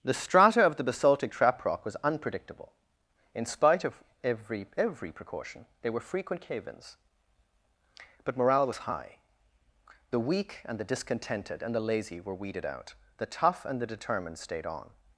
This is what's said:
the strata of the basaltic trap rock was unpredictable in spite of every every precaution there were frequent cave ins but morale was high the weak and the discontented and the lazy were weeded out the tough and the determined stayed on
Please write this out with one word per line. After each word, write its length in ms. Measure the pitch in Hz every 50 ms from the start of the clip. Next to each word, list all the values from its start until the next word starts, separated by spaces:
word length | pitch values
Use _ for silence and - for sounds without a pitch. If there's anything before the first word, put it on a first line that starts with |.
| _
the 120 | 131 127
strata 500 | - - - - 185 196 220 220 240 208
of 120 | 165 151
the 60 | - 131
basaltic 480 | 131 123 - - 143 143 - - 123
trap 360 | - - 131 120 127 - -
rock 200 | 90 85 - -
was 120 | 110 95 - -
unpredictable 640 | 147 160 - - 120 98 92 - - - - - _ _ _ _ _ _ _ _ _ _ _ _ _ _
in 100 | - 117
spite 380 | - - - 147 151 170 185 -
of 180 | 135 - - _ _ _ _ -
every 440 | 127 117 110 107 - 117 101 98 - -
every 340 | - 208 233 160 117 - 82
precaution 540 | - - 85 - - 85 - - - - - _ _ _
there 100 | - 117
were 80 | 113 117
frequent 420 | - - - 190 185 - 185 180
cave 280 | - - 147 110 90 -
ins 260 | 55 - - - - _ _ _ _ _ _ _ _ _ _ _ _ _ _ _ _ _ _ _ _ - - - _ _ _
but 140 | 139 120
morale 280 | 127 123 127 131 139 139
was 220 | 127 110 - -
high 300 | - 104 71 60 50 - _ _ _ _ _ _ _ _ _ _ _ _ _ _ _ - _ _ _
the 100 | - 120
weak 400 | 113 131 180 196 202 - - - -
and 140 | - 117 104
the 60 | 107
discontented 800 | 98 131 - - - 123 110 - - 120 104 98 - 82 - -
and 120 | 117 117
the 60 | 113
lazy 400 | 110 113 110 110 101 - 85 87
were 140 | 90 101 95
weeded 300 | 92 101 98 90 92 78
out 300 | 73 69 60 - - - _ _ _ _
the 100 | - 113
tough 380 | - - - 160 170 175 - -
and 160 | - 135 123
the 60 | 120
determined 520 | 113 113 - - - 117 98 87 82 82 -
stayed 260 | - - 87 80 82
on 260 | 85 80 69 50 50 - _ _ _ _